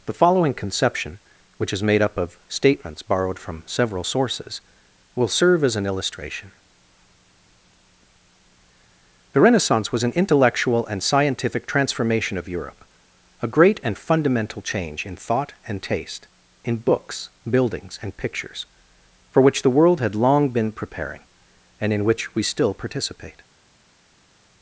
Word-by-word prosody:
The - - -4
following 170 -5 +4
conception, 100 -3 -2 0.4
which - - -3
is 100 -1 -4
made 105 0 +4
up 105 0 0
of 85 0 -5
statements 85 - 0
borrowed 95 -1 -1
from 80 -2 -12
several 100 -7 -1
sources, 130 +7 -3 0.6
will 120 -1 +2
serve 175 +2 +4
as 120 -4 +2
an 100 -1 -2
illustration: 95 -1 -6 2.8
"The 135 - +4
Renaissance 180 - +5
was 120 0 -1
an 120 - 0
intellectual 130 - +3
and 100 -3 -6
scientific 140 -2 +1
transformation 115 -7 0
of 90 - -7
Europe, 90 -1 -9 0.6
a 120 - -2
great 170 - +5
and 105 -5 -3
fundamental 125 -10 -1
change 85 -6 -5
in 95 -3 -11
thought 115 +7 -3
and 100 -4 -7
taste, - - -6 0.3
in 115 0 -2
books, 110 - -2 0.2
buildings 125 -3 -1
and - - -10
pictures, - - -7 0.6
for 135 - +6
which 140 - +4
the 130 -2 +3
world 170 +3 +6
had 110 -3 -2
long 135 +5 +4
been 115 -3 -1
preparing - - -10 0.6
and 105 0 0
in 105 -1 -1
which 115 +1 -1
we - - +1
still - - +1
participate." - - -8
115 Hz, 135 wpm, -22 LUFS, 100-140 Hz, 2.8 s, for